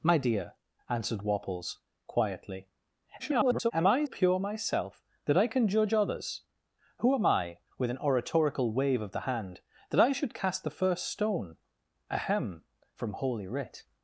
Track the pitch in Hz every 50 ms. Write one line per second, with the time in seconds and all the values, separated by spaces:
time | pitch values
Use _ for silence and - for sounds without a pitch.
0 | - 165 175 156 127 123 113 101 87 87 - _ _ _ _ _ _ - 123 117
1 | 107 - 117 101 101 104 104 101 - - 92 87 87 - - _ _ _ _ _
2 | _ - - - 110 101 95 90 - - 95 95 95 _ _ _ _ _ _ _
3 | _ _ - - - - 294 247 247 254 - - - 233 - 165 165 190 233 285
4 | 302 277 - - 185 180 185 185 190 202 214 214 - - - 107 90 101 - _
5 | _ _ _ _ _ - 143 175 226 247 - 269 233 196 190 220 214 196 220 220
6 | 208 143 90 80 - - - - _ _ _ _ _ _ _ _ _ _ _ -
7 | - 254 277 240 202 160 123 95 90 87 85 _ _ _ _ - 131 117 123 -
8 | - 143 131 123 117 - - 165 156 147 - - 127 113 107 127 139 139 131 117
9 | 107 95 - 101 - 135 127 117 101 92 90 - _ _ _ - - _ - 156
10 | 226 277 269 - - 226 - - - 185 - - - 156 - - 185 185 180 175
11 | - - - - 208 220 202 156 101 82 82 _ _ _ _ _ _ _ _ _
12 | _ _ - - - - 202 214 147 101 87 80 _ _ _ _ _ _ _ -
13 | 123 107 - - 135 131 120 110 95 92 110 143 127 - - - - _ _ _